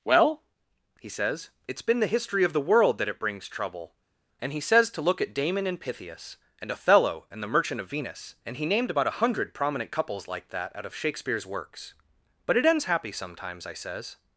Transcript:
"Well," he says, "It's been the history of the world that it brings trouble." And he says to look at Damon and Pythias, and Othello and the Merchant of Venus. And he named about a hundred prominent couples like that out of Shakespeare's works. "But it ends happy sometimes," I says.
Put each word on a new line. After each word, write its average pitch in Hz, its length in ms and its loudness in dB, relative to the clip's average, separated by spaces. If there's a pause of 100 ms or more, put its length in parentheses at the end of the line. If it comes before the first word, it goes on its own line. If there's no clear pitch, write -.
"Well," 208 380 6 (580)
he 110 100 -12
says, 110 420 -4 (160)
"It's - 160 -10
been 240 160 2
the 202 160 2
history 196 280 0
of 165 100 2
the 143 140 2
world 185 300 6
that 104 120 -2
it 101 100 -6
brings 104 280 -4
trouble." 87 460 -8 (460)
And 139 120 -4
he 151 80 -4
says 226 300 4
to - 120 -8
look 170 200 2
at 101 100 -4
Damon 180 340 -2
and 180 140 -4
Pythias, - 560 -10 (240)
and 107 100 -10
Othello 104 600 4
and 107 120 -8
the 104 60 -6
Merchant 135 320 0
of 92 100 -10
Venus. 135 540 -8
And 127 140 -8
he 151 80 -4
named 214 240 0
about 143 160 0
a - 180 0
hundred 196 300 -2
prominent 143 360 -2
couples 101 380 -4
like 90 220 -8
that 92 260 -6
out 98 100 -10
of 95 100 -12
Shakespeare's 131 500 -4
works. - 480 -10 (500)
"But 190 140 2
it 247 80 2
ends 320 180 4
happy 165 280 -2
sometimes," 90 540 -10
I 87 60 -8
says. 92 460 -10 (180)